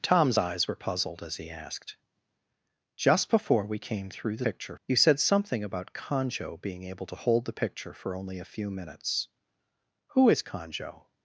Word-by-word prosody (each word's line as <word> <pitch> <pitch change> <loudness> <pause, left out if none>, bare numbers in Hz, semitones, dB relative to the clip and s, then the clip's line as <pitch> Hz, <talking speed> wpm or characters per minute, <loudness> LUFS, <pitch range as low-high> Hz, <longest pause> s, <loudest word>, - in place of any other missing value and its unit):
Tom's 155 -10 +5
eyes 90 -1 +2
were - - -4
puzzled 90 -1 -3
as 80 -1 -5
he 80 0 -10
asked: 80 -2 -9 1.0
"Just 185 - +4
before 205 - +4
we 105 0 -4
came 100 -4 -6
through 110 +3 -5
the 125 - -4
picture, 110 -5 -4
you 130 - +1
said 145 +3 +8
something 200 - +3
about 95 -2 -6
Conjo 130 - -3
being 95 -2 -7
able 95 0 -8
to 90 - -10
'hold 115 +5 +2
the - - -7
picture - - -4
for 95 -1 -6
only 95 0 -7
a 90 - -12
few 105 -2 -4
minutes.' 90 -6 -3 0.8
Who 265 -5 +7
is - - +4
Conjo?" 80 -5 -9
100 Hz, 175 wpm, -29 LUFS, 90-125 Hz, 1.0 s, said